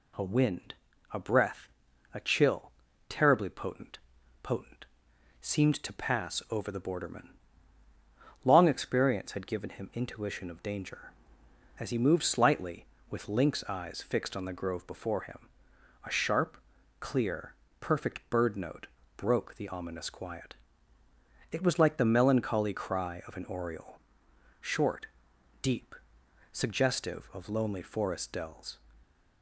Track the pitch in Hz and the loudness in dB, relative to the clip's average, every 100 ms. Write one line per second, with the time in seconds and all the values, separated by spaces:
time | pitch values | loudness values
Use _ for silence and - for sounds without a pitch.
0 | _ - 95 113 123 90 - - _ _ | _ -6 0 2 2 0 -10 -20 _ _
1 | _ 101 92 127 107 - - _ _ _ | _ -8 4 4 4 -2 -20 _ _ _
2 | _ 104 - - 139 98 - _ _ _ | _ -10 -4 4 4 4 -8 _ _ _
3 | _ - 147 123 95 - - - - - | _ 4 6 6 0 -6 -8 -8 -16 -18
4 | _ _ _ _ - 120 - - - _ | _ _ _ _ -4 -4 -4 -20 -20 _
5 | _ _ _ _ - - 151 143 - - | _ _ _ _ -4 2 2 2 -6 -10
6 | - 120 87 - - 110 101 95 92 90 | -4 -2 -2 -10 -6 -6 -4 -6 -6 -6
7 | 87 90 - - _ _ - _ - - | -8 -12 -16 -20 _ _ -20 _ -20 -20
8 | _ _ - - 127 147 175 127 - 127 | _ _ -20 -4 6 8 8 4 0 2
9 | 135 104 - 98 92 107 101 - 98 117 | 2 2 -4 -10 -4 -6 -6 -10 -10 -6
10 | 123 - 104 - 90 85 104 101 95 - | -6 -4 -6 -6 -10 -8 -6 -6 -8 -14
11 | - - - - - - _ - 117 120 | -18 -20 -20 -20 -20 -20 _ -12 -6 2
12 | 127 165 - - 123 - 90 85 - _ | 4 4 4 4 4 4 -4 -10 -18 _
13 | - - - 107 143 - - 95 85 - | -10 -10 -2 2 2 0 -6 -8 -8 -12
14 | - 117 - 98 92 90 95 90 - - | -4 -2 -2 -6 -6 -4 -4 -4 -8 -8
15 | 113 101 - - - _ _ _ - _ | -4 -4 -6 -16 -20 _ _ _ -20 _
16 | - - - 107 156 - _ _ _ _ | -6 -4 2 0 0 -8 _ _ _ _
17 | - 139 107 80 - - _ _ - 151 | -4 0 0 -4 -10 -20 _ _ -2 -2
18 | - - _ 117 120 101 87 - - _ | -2 -8 _ 2 2 0 -8 -10 -18 _
19 | _ - 101 120 - - 98 92 85 82 | _ -6 0 0 0 -12 -8 -6 -8 -8
20 | - - 92 85 - - _ _ _ _ | -10 -10 -10 -10 -14 -20 _ _ _ _
21 | _ _ _ - - 165 180 160 156 - | _ _ _ -20 -10 0 2 6 4 6
22 | 113 117 131 131 - 110 107 95 - 95 | 4 6 6 4 2 0 0 -4 -4 -4
23 | 90 87 - - 90 92 87 82 - - | -4 -8 -12 -12 -8 -6 -6 -8 -12 -20
24 | _ _ _ _ _ _ - - 139 - | _ _ _ _ _ _ -6 0 0 0
25 | - _ _ _ _ _ 135 123 - - | -12 _ _ _ _ _ -2 -2 -4 -20
26 | _ _ _ _ _ - 120 - 131 - | _ _ _ _ _ -6 -4 2 0 0
27 | - 85 - 95 92 110 110 95 - 110 | -6 -8 -12 -14 -6 -2 -2 -4 -6 -2
28 | 101 85 - 92 80 - - - - - | -2 -2 -6 -6 -8 -10 -16 -16 -20 -20
29 | _ _ _ _ | _ _ _ _